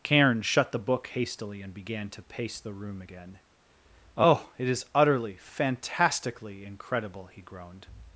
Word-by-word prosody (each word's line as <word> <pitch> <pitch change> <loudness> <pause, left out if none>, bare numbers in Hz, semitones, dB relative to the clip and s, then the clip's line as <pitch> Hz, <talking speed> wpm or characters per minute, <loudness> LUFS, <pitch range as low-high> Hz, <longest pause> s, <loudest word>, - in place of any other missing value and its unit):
Cairn 140 -6 +6
shut 135 +5 +3
the 120 - -3
book 125 +4 -2
hastily 110 -4 -6
and 95 -1 -13
began 105 +1 -8
to - - -15
pace 115 -3 -8
the 110 - -11
room 100 -1 -11
again. 90 0 -18 0.8
"Oh, - - +5
it 125 0 -2
is 125 0 -1
utterly, 135 -9 +4
fantastically 125 - -2
incredible!" 100 -1 -6
he - - -19
groaned. 90 +1 -18
110 Hz, 145 wpm, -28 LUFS, 100-125 Hz, 0.8 s, Cairn